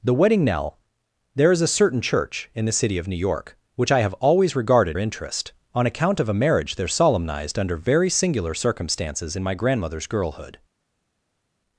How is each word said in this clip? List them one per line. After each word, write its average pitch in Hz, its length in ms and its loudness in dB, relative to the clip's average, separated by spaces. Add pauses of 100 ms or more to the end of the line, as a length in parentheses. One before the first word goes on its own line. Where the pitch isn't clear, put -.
THE 123 120 2
WEDDING 196 280 4
KNELL 78 360 -2 (560)
There 151 160 6
is 170 100 2
a 165 60 2
certain 131 340 2
church, - 540 -4
in 110 100 -2
the 110 60 0
city 104 260 0
of 85 100 -4
New 95 80 -4
York 87 400 -2 (200)
which 123 160 0
I 135 80 4
have 101 160 0
always 170 400 2
regarded 110 420 4
interest - 540 -6 (240)
on 123 100 2
account 165 360 -2
of 120 100 0
a 101 80 0
marriage 117 380 2
there 92 120 -4
solemnized 82 720 0
under 90 200 -2
very 156 340 0
singular 107 420 -2
circumstances 82 840 -4
in 95 60 -4
my 95 140 -2
grandmother's 90 500 -2
girlhood. 85 540 -6 (1200)